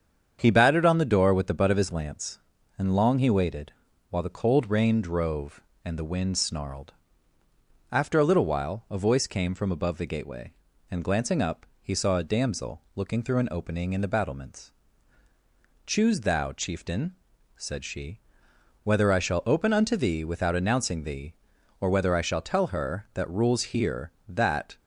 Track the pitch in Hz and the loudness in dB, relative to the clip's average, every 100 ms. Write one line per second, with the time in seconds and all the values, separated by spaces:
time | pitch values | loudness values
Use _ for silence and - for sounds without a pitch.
0 | _ _ _ _ 120 110 123 160 165 165 | _ _ _ _ 4 8 6 6 4 4
1 | 139 101 95 95 92 82 98 101 95 85 | 4 4 4 4 0 0 2 2 0 -2
2 | 76 71 - - _ _ _ - 95 95 | -6 -8 -14 -14 _ _ _ -4 0 2
3 | 113 131 131 98 87 73 73 _ _ _ | 2 2 2 2 0 -4 -14 _ _ _
4 | _ 87 87 - 113 139 110 107 113 110 | _ -4 -4 -2 2 2 2 2 4 2
5 | 90 85 82 78 73 - _ _ 90 80 | 0 -2 -2 -4 -8 -16 _ _ -8 -6
6 | 80 90 95 90 - 78 71 69 71 _ | -4 -2 -2 -2 -4 -4 -8 -10 -16 _
7 | _ _ _ _ _ _ _ _ _ 127 | _ _ _ _ _ _ _ _ _ -2
8 | 147 160 147 175 90 71 69 104 _ 101 | 2 4 4 4 2 0 -2 -8 _ -2
9 | 104 131 - 98 90 90 101 82 87 82 | 2 2 0 -2 -2 -2 -2 -2 -2 -2
10 | 82 78 69 60 60 _ _ _ _ 90 | -6 -6 -8 -12 -14 _ _ _ _ -6
11 | 85 101 123 175 87 - - _ - 95 | 0 0 0 -2 -2 -4 -12 _ -6 -2
12 | 101 92 80 110 131 - 62 71 _ - | 0 0 0 0 0 -2 -8 -12 _ -8
13 | 98 113 117 123 123 85 - 85 90 95 | -4 -4 0 0 0 -4 -6 -4 -2 -2
14 | 98 113 90 67 65 - - _ _ _ | 0 -2 -2 -6 -12 -18 -20 _ _ _
15 | _ _ _ _ _ _ _ _ - - | _ _ _ _ _ _ _ _ -4 2
16 | 226 190 98 80 69 67 - 82 - 87 | 2 2 0 0 -2 -6 -8 -6 -4 -4
17 | 165 - _ _ _ _ - 71 - - | -4 -8 _ _ _ _ -10 -8 -8 -10
18 | 71 104 _ _ _ _ _ _ 107 107 | -10 -14 _ _ _ _ _ _ 0 4
19 | 104 92 - 87 - 160 220 214 220 226 | 4 4 2 -2 2 0 2 2 2 2
20 | 113 80 80 85 87 87 95 127 - 85 | 0 0 -4 -2 0 0 2 0 -2 -6
21 | 73 69 73 _ _ _ _ _ 95 98 | -6 -8 -10 _ _ _ _ _ 0 2
22 | 90 87 - 85 - 190 190 85 69 92 | 2 0 0 -4 -2 -2 0 -2 -4 -6
23 | - - 85 92 120 123 - 117 98 62 | -8 -8 -4 0 0 0 -2 -2 -2 -2
24 | 78 _ - 90 110 73 - - | -10 _ -8 0 0 0 -6 -20